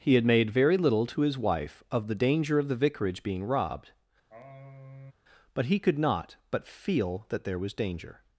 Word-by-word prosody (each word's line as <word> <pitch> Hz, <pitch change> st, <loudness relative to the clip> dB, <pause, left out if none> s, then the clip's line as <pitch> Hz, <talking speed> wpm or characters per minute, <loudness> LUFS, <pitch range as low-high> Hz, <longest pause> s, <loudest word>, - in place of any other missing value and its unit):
He 135 Hz, -, +5 dB
had 120 Hz, -2 st, +5 dB
made 115 Hz, -2 st, +5 dB
very 135 Hz, -, +5 dB
little 130 Hz, -, +3 dB
to 125 Hz, -, -4 dB
his 145 Hz, -2 st, +1 dB
wife 85 Hz, -, -3 dB
of 120 Hz, -4 st, -1 dB
the 110 Hz, -, -3 dB
danger 150 Hz, +7 st, +2 dB
of 145 Hz, -1 st, +1 dB
the 135 Hz, -, 0 dB
Vicarage 115 Hz, -9 st, -1 dB
being 95 Hz, -3 st, -5 dB
robbed, -, -, -3 dB, 1.6 s
but 130 Hz, -2 st, -1 dB
he 200 Hz, -, +3 dB
could 185 Hz, -5 st, +2 dB
not 150 Hz, -1 st, -1 dB, 0.2 s
but -, -, -3 dB
feel 90 Hz, +5 st, -3 dB
that -, -, -5 dB
there 95 Hz, -2 st, -4 dB
was 100 Hz, +2 st, -6 dB
danger. 90 Hz, -8 st, -7 dB
120 Hz, 185 wpm, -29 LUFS, 100-145 Hz, 1.6 s, He